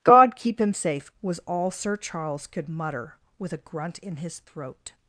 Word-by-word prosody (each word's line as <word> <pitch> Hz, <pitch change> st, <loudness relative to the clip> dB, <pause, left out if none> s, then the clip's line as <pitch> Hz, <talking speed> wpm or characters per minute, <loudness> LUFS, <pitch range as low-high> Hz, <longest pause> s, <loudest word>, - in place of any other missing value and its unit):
"God 250 Hz, 0 st, +12 dB
keep 235 Hz, -2 st, -2 dB
him 210 Hz, -2 st, +3 dB
safe," 150 Hz, -7 st, -3 dB
Was 180 Hz, -4 st, -3 dB
all 175 Hz, +1 st, 0 dB
Sir 205 Hz, +2 st, -2 dB
Charles 155 Hz, -7 st, -6 dB
could 170 Hz, -3 st, -8 dB
mutter, 160 Hz, -3 st, -6 dB, 0.2 s
with 180 Hz, -4 st, -7 dB
a -, -, -5 dB
grunt 160 Hz, +2 st, -8 dB
in 185 Hz, -6 st, -10 dB
his 165 Hz, +1 st, -8 dB
throat. -, -, -13 dB
175 Hz, 190 wpm, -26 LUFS, 160-205 Hz, 0.2 s, God